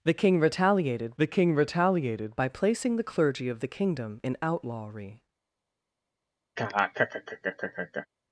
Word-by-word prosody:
The 165 0 +3
king 190 -4 +5
retaliated 160 - +2
the 155 +1 +2
king 175 -5 +3
retaliated 145 - +1
by 130 0 0
placing 230 - 0
the 230 - 0
clergy 145 - 0
of 120 -2 -4
the 135 - -4
kingdom 125 - -4
in 130 -1 -4
outlawry. 110 -8 -6
145 Hz, 110 wpm, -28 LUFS, 120-180 Hz, -, king